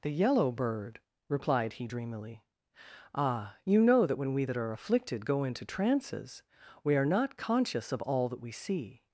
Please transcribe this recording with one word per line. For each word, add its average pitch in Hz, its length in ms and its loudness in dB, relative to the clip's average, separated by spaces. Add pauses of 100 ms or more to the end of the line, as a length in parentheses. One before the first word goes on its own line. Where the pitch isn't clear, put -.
"The 151 80 -4
yellow 175 420 2
bird!" 113 480 -4 (300)
replied 131 440 0
he 120 140 -8
dreamily. 113 600 -8 (720)
"Ah! 120 500 -2
you 208 160 6
know 233 260 8
that 135 120 0
when 135 160 -2
we 139 120 2
that 123 140 -2
are 113 160 -2
'afflicted' 131 520 -2
go 139 200 0
into 123 200 -6
trances, 190 800 -4 (400)
we 147 140 2
are 139 80 2
not 247 320 0
conscious 226 560 -2
of 120 100 -4
all 127 260 0
that 120 120 -8
we 120 100 -10
see." 147 520 -6 (100)